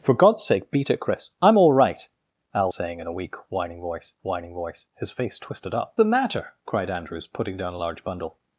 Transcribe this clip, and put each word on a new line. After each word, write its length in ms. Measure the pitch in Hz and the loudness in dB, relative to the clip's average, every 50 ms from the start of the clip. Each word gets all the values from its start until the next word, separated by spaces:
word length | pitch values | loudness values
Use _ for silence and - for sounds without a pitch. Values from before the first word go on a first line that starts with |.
"For 140 | - - 123 | 4 2 6
God's 280 | - 180 208 220 - - | 8 8 6 6 4 0
sake 280 | - 113 95 - _ | 0 0 0 0 _
beat 180 | - 139 135 - | -2 -2 0 0
it, 100 | 123 - | -2 -2
Chris. 320 | - - 95 - - - _ _ 175 | 0 -2 -2 -2 -4 -16 _ _ 6
I'm 140 | 202 226 | 6 8
all 160 | 208 180 156 135 | 8 8 8 8
right," 280 | 135 127 95 87 - - _ _ _ _ _ _ _ _ _ - | 6 6 4 2 -6 -16 _ _ _ _ _ _ _ _ _ -2
Al 160 | 104 98 92 - | 0 0 0 -2
saying 260 | - 90 85 85 85 | -4 -6 -8 -6 -8
in 80 | 82 | -8
a 40 | 85 | -8
weak, 240 | 85 92 92 - - - - _ | -6 -6 -8 -8 -10 -18 -14 _
whining 320 | - 92 87 85 85 85 | -6 -6 -6 -6 -8 -10
voice 320 | 87 85 82 80 - - _ _ | -8 -8 -8 -8 -10 -14 _ _
whining 320 | _ 95 92 87 87 85 87 | _ -6 -6 -6 -6 -10 -10
voice, 320 | 87 85 82 - - - _ _ | -8 -8 -8 -8 -12 -18 _ _
his 140 | _ - 95 | _ -8 -8
face 300 | - - 127 104 - - | -6 -6 -6 -6 -6 -10
twisted 340 | - - 113 - - 95 - | -10 -12 -12 -10 -8 -4 -4
up 220 | 117 113 - _ | -4 -4 -4 _
the 100 | - 220 | 0 2
matter?" 480 | 214 233 262 262 - - 107 - - _ _ _ | 2 2 0 0 -2 -4 -6 -8 -8 _ _ _
cried 240 | - - 104 92 92 | -6 -4 -4 -2 -4
Andrews, 380 | 92 87 85 - 82 82 80 | -6 -8 -8 -10 -12 -12 -12
putting 300 | _ - - 123 101 95 | _ -8 -6 -6 -6 -6
down 160 | 95 95 90 | -6 -8 -8
a 40 | 90 | -6
large 260 | 87 87 85 80 - _ | -6 -6 -6 -8 -8 _
bundle. 340 | 95 92 90 85 80 _ _ _ _ _ | -10 -8 -8 -8 -10 _ _ _ _ _